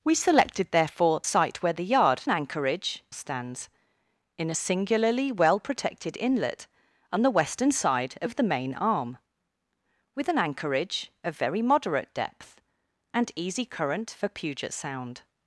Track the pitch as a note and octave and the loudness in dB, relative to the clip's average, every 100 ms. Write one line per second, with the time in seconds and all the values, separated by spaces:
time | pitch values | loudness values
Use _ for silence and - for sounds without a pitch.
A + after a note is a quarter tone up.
0 | D#4 D#4+ - D#4 - - F3+ E3+ D#3+ - | 2 2 6 6 4 0 2 4 2 4
1 | E3+ D#3+ - F#3+ D#3+ - F3 E3 F3+ C4 | 2 4 2 2 2 0 -2 -2 0 4
2 | E3 B2+ - F3 D3 D#3+ C3+ D#3+ - - | 4 4 0 -2 -2 -2 -2 -2 -6 -8
3 | _ - - C3 B2 B2 - _ _ _ | _ -16 -8 -6 -6 -10 -14 _ _ _
4 | _ _ _ - E3 D#3+ - F#3 G3 A3+ | _ _ _ -6 -4 -4 -2 -2 2 2
5 | A3+ A#3+ C4+ G3+ D#3+ G3+ - C4 - - | 2 2 -2 4 4 4 0 -4 -4 -4
6 | E3 - B3 C4 C3+ - - _ _ _ | -10 -4 0 0 0 -6 -16 _ _ _
7 | _ G3 C4 G3 B2 - C4+ C4+ E3 B2+ | _ 2 4 4 2 0 0 2 2 0
8 | B2+ - A#3 - A3+ C3+ C3 - G#3 F#3 | -2 -6 -6 0 0 0 -4 -2 -2 -2
9 | A#2+ B2+ _ _ _ _ _ _ _ _ | -4 -10 _ _ _ _ _ _ _ _
10 | _ - C#4+ D#4 E3 C#3 D3+ C3+ F#3 - | _ -6 -2 0 0 -2 -2 -2 -2 -6
11 | - _ E3+ D#3 B2 F#3+ A#3+ C#4+ G#3 C#3 | -8 _ -8 -2 -2 0 2 2 2 -2
12 | - - - _ - _ _ _ _ _ | -4 -6 -6 _ -20 _ _ _ _ _
13 | _ A#3 A#3+ - F3+ - A3 - D3 E3+ | _ -2 -2 -4 -6 -4 -6 -4 -2 -2
14 | A3+ - G3+ - D#3+ C3+ - - D3 C3+ | -6 -6 -6 -4 -8 -6 -8 -8 -8 -8
15 | B2 B2 _ _ | -10 -14 _ _